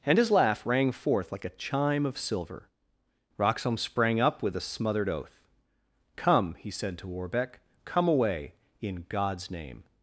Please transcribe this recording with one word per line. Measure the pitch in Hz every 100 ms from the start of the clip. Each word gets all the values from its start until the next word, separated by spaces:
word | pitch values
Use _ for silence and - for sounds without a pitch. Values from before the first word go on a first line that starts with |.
And | 139 185
his | 220
laugh | 202 117 104
rang | - 127 135
forth | - 156 113 90
like | 101
a | 90
chime | - - 139 143 147
of | 143 -
silver. | - 104 87 - - _ _ _ _ _ _ -
Roxholm | 104 113 127 113
sprang | - - 113 113
up | 131 -
with | 104
a | 90
smothered | - - 110 107 98
oath. | 78 - _ _ _ _ _ _ _ _
"Come!" | - - 147 90
he | 80 104
said | - 101 87
to | 98
Warbeck. | 90 90 120 127 - _ _
"Come | - 180 175
away, | 147 110 82 71 _ _ _
in | 104 92 85
God's | 104 98 92 -
name." | 87 71 58 - _